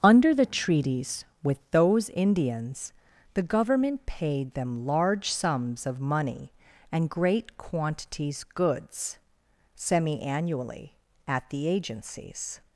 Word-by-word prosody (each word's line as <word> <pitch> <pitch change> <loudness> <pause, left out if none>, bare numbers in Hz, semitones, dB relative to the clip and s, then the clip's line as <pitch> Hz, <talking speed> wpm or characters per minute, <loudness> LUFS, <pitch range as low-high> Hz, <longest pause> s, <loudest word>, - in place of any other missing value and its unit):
Under 245 +11 +10
the 270 -4 +5
treaties 135 -6 0 0.2
with 140 -1 +1
those 190 +8 +5
Indians 135 - 0 0.4
the 195 - +2
government 265 +7 +2
paid 140 -5 -3
them 125 -3 -4
large 180 +8 +2
sums 125 -7 -1
of 130 -1 -4
money 135 - -2 0.4
and 160 0 +1
great 180 +8 0
quantities 155 -3 -5
goods, 180 0 -2 0.6
semi 160 -5 +1
annually, 145 -1 -4 0.3
at 130 -1 -2
the 145 +2 -3
agencies. 165 - -5
155 Hz, 110 wpm, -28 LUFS, 135-185 Hz, 0.6 s, Under